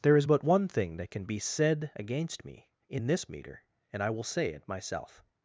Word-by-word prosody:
There 145 0 +9
is 145 - +5
but 145 -1 +5
one 190 +6 +5
thing 95 - -2
that 90 - -8
can 105 -3 -7
be 105 +2 -4
said 155 +5 +2
against 130 +11 -4
me 70 -2 -18 0.2
in 130 -3 -4
this 170 +5 +1
meter, 75 -2 -14 0.3
and 105 -1 -2
I 105 - +2
will 110 +1 -3
say - - 0
it - - -13
myself. - - -7
130 Hz, 220 wpm, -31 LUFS, 105-155 Hz, 0.3 s, There